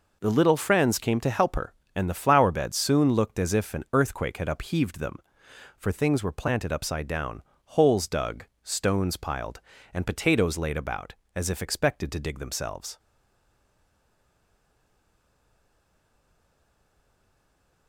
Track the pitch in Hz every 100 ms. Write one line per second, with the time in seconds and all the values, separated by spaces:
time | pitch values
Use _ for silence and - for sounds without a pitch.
0 | _ _ 107 113 165 156 - 196 131 107
1 | - 117 139 113 180 - - _ _ 95
2 | 90 90 - 143 107 78 64 - - 143
3 | 147 113 107 - 87 107 - 80 - 135
4 | 139 - 71 - 80 78 - 170 110 80
5 | 69 - _ _ - - - _ 101 -
6 | 151 139 101 - - 123 85 78 - 80
7 | 71 80 67 55 _ _ _ - 151 107
8 | - 80 60 55 - _ - - 101 98
9 | 92 - - 67 57 - _ - - 90
10 | 92 85 160 147 87 80 78 76 67 53
11 | 50 - _ 90 87 90 90 - 147 -
12 | 73 82 76 69 69 - 58 50 - -
13 | _ _ _ _ _ _ _ _ _ _
14 | _ _ _ _ _ _ _ _ _ _
15 | _ _ _ _ _ _ _ _ _ _
16 | _ _ _ _ _ _ _ _ _ _
17 | _ _ _ _ _ _ _ _